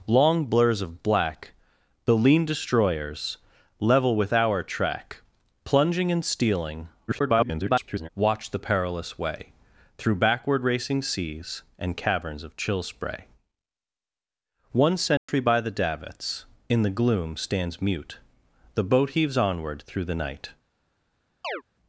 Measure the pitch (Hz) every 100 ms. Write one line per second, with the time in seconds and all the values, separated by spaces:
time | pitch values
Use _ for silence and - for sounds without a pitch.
0 | - 120 151 165 139 117 120 104 87 85
1 | 107 104 82 73 - _ _ _ _ _
2 | - 113 123 160 156 151 - 120 101 80
3 | 73 76 - - _ _ _ _ 107 131
4 | 127 107 98 117 113 98 82 - 87 73
5 | - - _ _ _ _ - 139 156 175
6 | 180 170 - - 120 92 78 78 82 _
7 | - - 139 117 117 80 95 127 - 101
8 | 80 - 107 107 - 98 - 98 90 87
9 | 82 - 82 76 - _ _ _ _ -
10 | 117 98 110 120 - 139 123 123 - 135
11 | 135 - 82 78 82 - _ _ 92 85
12 | - 92 80 76 78 - - 95 87 -
13 | 71 - - _ _ _ _ _ _ _
14 | _ _ _ _ _ _ _ 117 151 180
15 | - 147 - 139 123 117 113 101 87 76
16 | 76 - - - - - _ 117 107 98
17 | 120 104 80 80 - 98 87 - 98 82
18 | - - _ _ _ _ - - 95 127
19 | 139 165 151 131 101 87 78 73 - 98
20 | 85 82 73 69 - - _ _ _ _
21 | _ _ _ _ - - _ _